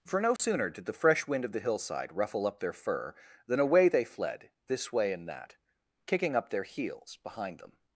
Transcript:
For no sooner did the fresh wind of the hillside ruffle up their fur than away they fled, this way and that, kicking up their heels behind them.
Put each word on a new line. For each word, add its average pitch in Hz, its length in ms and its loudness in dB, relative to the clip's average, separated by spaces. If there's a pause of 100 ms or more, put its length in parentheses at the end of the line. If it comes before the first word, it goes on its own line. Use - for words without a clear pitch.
For 190 140 0
no 233 140 2
sooner 175 360 0
did 87 160 -12
the - 140 -6
fresh 160 280 4
wind 135 180 0
of 110 60 -6
the 110 80 -4
hillside 92 560 -4
ruffle 101 320 0
up 98 120 -2
their 87 140 -2
fur 73 400 -4 (340)
than 127 120 2
away 165 280 8
they 135 180 4
fled, - 440 -6 (180)
this - 240 -4
way 104 220 0
and 85 160 -8
that, 65 280 -12 (500)
kicking 175 280 0
up 113 140 0
their 98 140 -2
heels - 600 -8
behind 95 360 -10
them. - 180 -20 (180)